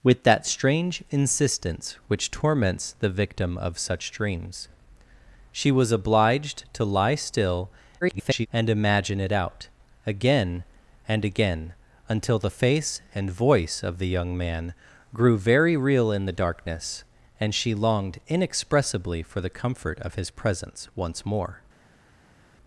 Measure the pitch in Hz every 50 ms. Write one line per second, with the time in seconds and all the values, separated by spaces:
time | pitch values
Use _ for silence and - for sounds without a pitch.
0 | - 127 123 - - 123 107 - - - - - - 135 147 165 170 180 165 -
1 | - _ - 139 139 131 - - 151 131 - - - - 80 - - - - -
2 | _ - 104 - - - - - - 151 156 139 107 92 90 - - - - _
3 | - 101 90 98 101 - - - 98 87 87 87 - 90 85 - - - 92 85
4 | - - - - 107 104 92 85 90 92 92 - - - - _ _ - - -
5 | - _ - - - - - - - - - - - 143 135 131 127 110 117 104
6 | 92 110 110 107 107 110 123 143 147 143 - - - - - - 117 101 101 95
7 | 98 117 147 147 - - - 120 101 92 90 87 90 - - - - - _ -
8 | 175 180 - 95 - - - - 117 - - 117 113 113 110 107 107 104 104 101
9 | 95 - 101 98 95 92 104 98 87 - - - - - _ _ - _ - _
10 | _ 110 107 98 120 127 143 135 98 87 87 87 87 - - - _ - - -
11 | - - 110 107 101 104 - - 107 98 85 80 80 85 - - - _ _ _
12 | _ - 110 107 - - 117 104 - 98 - - - 123 143 156 143 - - -
13 | - - - 104 98 98 90 90 120 135 143 104 82 78 - - - 92 87 90
14 | 95 92 92 90 87 87 87 90 87 85 82 82 82 85 - _ - - - -
15 | - _ - 107 117 127 113 101 92 117 117 143 160 170 170 143 131 139 139 127
16 | 117 110 104 98 98 95 90 - 95 87 85 - - 85 82 80 - - - -
17 | - _ _ _ - _ _ _ 107 107 104 - - 120 110 101 110 113 110 104
18 | 98 95 87 - _ - 156 175 190 139 - - - _ - 147 135 - - 98
19 | 90 95 85 82 78 - - 101 92 92 - - - 123 127 - - 78 78 -
20 | - - - - 92 - _ - - 113 92 - - - _ - - - _ -
21 | 92 82 - - - 101 104 107 90 - 90 - _ _ _ _ _ _ _ _
22 | _ _ _ _ _ _ _ _ _ _ _ _ _